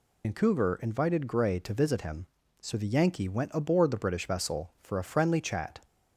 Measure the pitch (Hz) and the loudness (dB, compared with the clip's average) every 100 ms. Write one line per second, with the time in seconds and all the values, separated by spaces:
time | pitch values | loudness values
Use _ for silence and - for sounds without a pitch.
0 | _ _ 110 - 220 175 95 90 113 110 | _ _ -4 2 2 4 2 0 -2 0
1 | 160 170 131 117 110 90 - 107 156 127 | 0 0 0 2 2 0 -2 0 2 0
2 | 80 78 90 _ _ _ - 110 104 127 | -4 -8 -12 _ _ _ -8 -4 0 2
3 | 180 175 95 104 147 160 151 175 160 120 | 2 2 -4 -2 -2 -4 2 4 4 2
4 | 98 87 - 90 - 76 90 _ - 98 | -2 -2 -2 -4 -2 -6 -8 _ -6 -4
5 | 92 151 165 165 - 90 78 - _ _ | -2 0 2 0 -2 -4 -6 -12 _ _
6 | _ | _